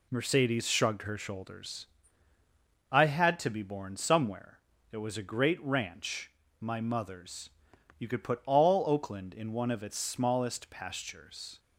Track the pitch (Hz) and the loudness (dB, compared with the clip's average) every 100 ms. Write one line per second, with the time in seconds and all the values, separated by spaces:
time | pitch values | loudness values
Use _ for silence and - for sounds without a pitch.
0 | _ 123 - 139 123 117 - - 120 104 | _ -4 2 4 4 2 0 2 2 0
1 | 104 107 - 98 95 98 98 - - _ | -8 -8 -8 -10 -10 -14 -14 -14 -16 _
2 | _ _ _ _ _ _ _ _ _ 135 | _ _ _ _ _ _ _ _ _ 6
3 | 156 143 170 175 127 107 95 98 95 98 | 6 6 2 2 -4 -4 -6 -8 -10 -8
4 | - 165 117 90 - - _ _ _ 110 | 4 6 6 -2 -14 -20 _ _ _ -8
5 | 107 104 95 110 143 180 147 135 95 85 | -6 -6 -6 2 2 2 0 0 -2 -8
6 | - - - _ _ _ 113 113 113 117 | -8 -8 -10 _ _ _ -6 -4 -2 -2
7 | 95 90 90 - - _ _ - _ _ | -4 -12 -14 -16 -16 _ _ -20 _ _
8 | 113 117 - 120 - 139 165 190 156 147 | -4 -4 -2 -4 4 6 8 6 2 0
9 | - 101 92 110 110 113 120 113 104 - | 0 -8 -10 -8 -6 -2 -2 -2 -6 -6
10 | - - 123 127 123 - - - 92 - | -6 0 2 2 0 -6 -12 -12 -10 -8
11 | - 87 76 - - - _ | -12 -16 -18 -14 -14 -16 _